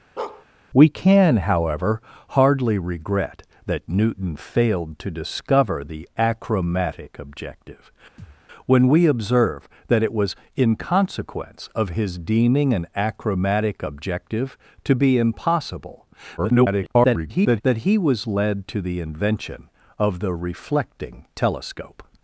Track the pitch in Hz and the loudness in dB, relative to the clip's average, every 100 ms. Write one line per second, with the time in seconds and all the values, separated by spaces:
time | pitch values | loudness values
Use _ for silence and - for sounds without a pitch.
0 | _ - 440 - _ _ _ 123 156 - | _ -10 -10 -10 _ _ _ 6 6 6
1 | 190 196 180 117 87 87 82 78 90 110 | 4 6 6 4 2 0 0 0 -2 -2
2 | - - - - 135 139 120 104 87 82 | -6 -20 -4 2 4 4 2 0 -2 -6
3 | 76 101 82 - - _ - 82 - 90 | -2 -2 -2 -8 -20 _ -6 -6 -2 2
4 | 113 101 92 78 - 120 120 92 82 78 | 2 0 -6 -6 -4 0 2 0 -4 -8
5 | 101 80 78 - - 135 113 78 71 78 | -8 -8 -8 -10 0 2 2 -4 -6 -12
6 | 82 - 117 113 - 104 87 90 85 78 | -10 -2 -2 -2 -2 -2 0 0 -2 -4
7 | 76 - 71 - 73 - - - - _ | -14 -14 -14 -12 -14 -14 -20 -20 -20 _
8 | - - - - _ - - 127 127 156 | -20 -20 -20 -20 _ -14 2 4 6 6
9 | 170 123 104 123 104 71 - - - 113 | 4 2 0 2 2 -2 -16 -20 0 2
10 | 110 107 101 - _ - 117 110 - 180 | 2 0 -2 -4 _ 0 2 2 0 0
11 | 190 - - 90 - - - - 98 85 | 0 -4 -8 -8 -10 -14 -10 -4 -4 -2
12 | 104 87 82 110 120 139 143 101 82 - | -4 -4 -2 2 4 2 2 0 -2 -4
13 | 107 - 110 95 98 104 107 - 80 73 | -4 -4 -4 0 0 0 -2 -4 -8 -8
14 | 95 87 _ 110 135 - - - - 131 | -6 -6 _ -6 -6 -10 -20 -12 0 2
15 | 135 127 117 110 - 165 - 76 - - | 4 4 2 0 -2 -2 -4 -12 -12 -20
16 | _ _ - - 98 120 123 98 90 120 | _ _ -16 -4 2 4 4 2 -2 0
17 | 120 101 78 139 202 113 131 113 131 214 | 2 0 -2 0 0 2 0 0 0 0
18 | 165 120 117 101 107 101 95 107 90 87 | 0 -2 -2 -2 0 -2 -6 -6 -4 -6
19 | 80 78 104 107 - 69 - _ _ - | -6 -2 -2 -2 -6 -14 -16 _ _ -2
20 | 104 90 98 85 87 87 - 147 - _ | -2 0 -4 -4 -6 -8 -4 -4 -4 _
21 | - - - - 117 71 - - - - | -12 -12 -20 -2 -2 -2 -10 -14 -16 -20
22 | - _ | -20 _